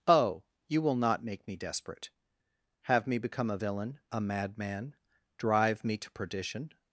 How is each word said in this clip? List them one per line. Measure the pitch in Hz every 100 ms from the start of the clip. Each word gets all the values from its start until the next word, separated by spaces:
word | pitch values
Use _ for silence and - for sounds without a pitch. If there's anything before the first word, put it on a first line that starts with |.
| -
Oh, | 165 113 85 _ _ _
you | 156
will | 156
not | 127 117 104
make | 117 101 -
me |
desperate | 92 90 - - - - _ _ _ _ _ _ _
have | - 120
me | 131 120
become | 117 - 113
a |
villain, | 101 104 101 110 139 _
a | 117
madman, | 101 101 98 110 101 101 131 - _ _ _ -
drive | 113 107 110 110
me | 117 107
to | -
perdition? | - 95 98 92 110 156 _ _